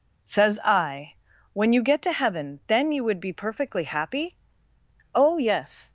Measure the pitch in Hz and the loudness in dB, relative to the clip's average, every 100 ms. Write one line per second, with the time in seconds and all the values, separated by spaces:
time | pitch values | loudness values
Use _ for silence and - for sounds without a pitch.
0 | _ _ - - 208 208 - 196 156 139 | _ _ -2 2 4 2 2 2 0 -8
1 | 151 _ _ _ _ 196 220 240 240 294 | -14 _ _ _ _ -2 2 4 2 0
2 | 370 294 254 170 143 143 - 220 311 285 | 0 -2 -2 -2 -8 -12 0 0 2 -2
3 | 226 190 185 - 208 220 277 190 147 151 | -2 -4 -6 -6 -8 -4 -4 -4 -4 -4
4 | 160 277 339 _ _ _ _ _ _ _ | -4 -6 -8 _ _ _ _ _ _ _
5 | _ - 294 339 233 180 147 - - | _ 2 4 4 0 0 -2 -6 -4